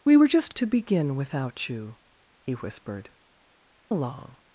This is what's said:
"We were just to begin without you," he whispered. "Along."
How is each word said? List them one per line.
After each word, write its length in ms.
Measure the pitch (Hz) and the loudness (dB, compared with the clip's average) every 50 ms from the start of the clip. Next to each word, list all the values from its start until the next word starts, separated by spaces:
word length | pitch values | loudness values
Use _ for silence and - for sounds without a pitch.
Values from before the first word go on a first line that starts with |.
| _ | _
"We 140 | 285 294 | 8 8
were 100 | 294 302 | 8 8
just 280 | 285 - 330 302 - - | 6 4 2 0 0 -4
to 100 | - 247 | -4 -2
begin 500 | 214 247 240 214 - 202 170 151 143 135 | 0 0 -2 0 2 0 2 2 0 -2
without 540 | 135 139 131 - 139 131 123 - - - - | -4 -4 -4 -4 -4 -4 -4 -6 -10 -8 -8
you," 260 | 123 113 110 107 110 _ _ _ _ _ _ _ _ _ | -8 -8 -10 -12 -14 _ _ _ _ _ _ _ _ _
he 140 | _ - 127 | _ -6 -6
whispered. 560 | 113 - 101 - - _ - 101 98 95 - _ _ _ _ _ _ _ _ _ _ _ _ _ _ _ _ | -6 -6 -10 -12 -12 _ -10 -10 -10 -12 -16 _ _ _ _ _ _ _ _ _ _ _ _ _ _ _ _
"Along." 480 | 226 170 135 120 - 135 - - - _ _ _ | -4 -4 -4 -4 -8 -12 -18 -20 -20 _ _ _